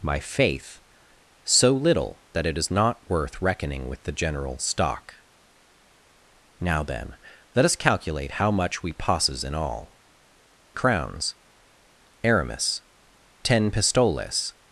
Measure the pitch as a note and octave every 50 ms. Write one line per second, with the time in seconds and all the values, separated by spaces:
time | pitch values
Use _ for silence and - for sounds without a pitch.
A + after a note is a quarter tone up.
0 | - D#2 C#2+ C#2+ - - - - C3+ G2 C#2 C2 - - - - _ _ _ _
1 | _ _ _ _ _ _ _ _ _ - - - - B2 C3+ C3 C#3+ E3+ D#3+ -
2 | B1+ G1+ G1+ - _ _ - E2+ D#2 E2 D2+ D#2+ D#2+ - F2+ G2+ G#2+ A#2 A#2+ -
3 | - - F#2+ E2 D2 C#2 - - F2+ F#2 F2+ - - C#2+ C#2 C2+ C2 B1+ C2+ -
4 | _ - D2 - E2+ D#2+ D2+ C#2+ C#2 C2+ C2 - - - - - F#2 C#2+ B1 -
5 | - - - - _ _ _ _ _ _ _ _ _ _ _ _ _ _ _ _
6 | _ _ _ _ _ _ _ _ _ _ _ - F2 F2 D#2+ D2+ D2+ C#2+ C2+ A1+
7 | - C2 - - - - - - _ _ _ A#2+ C#3 E3+ - - - D3+ A2+ F#2
8 | - E2+ D#2 D2 C#2 C#2 - - - G#2+ G#2+ F#2+ F2 F2 - - - F2 D2+ -
9 | - - F#2 D#2+ - - C2+ - B1 C2+ D2 D#2 D#2 C2+ A1+ A1+ - - _ _
10 | _ _ _ _ _ _ _ _ _ _ _ _ _ _ _ - - C3 A2+ E2+
11 | C2 G1+ G1+ G1+ - - - _ _ _ _ _ _ _ _ _ _ _ _ _
12 | _ _ _ _ - A2+ A#2 F#2+ C#2 A#1+ G#1+ - - - - - _ _ _ _
13 | _ _ _ _ _ _ _ _ - - B2 A2+ G#2+ G#2 - A2+ G#2 - - B2+
14 | B2 G#2+ D#2 B1 G1+ G1+ - - - - - _ _ _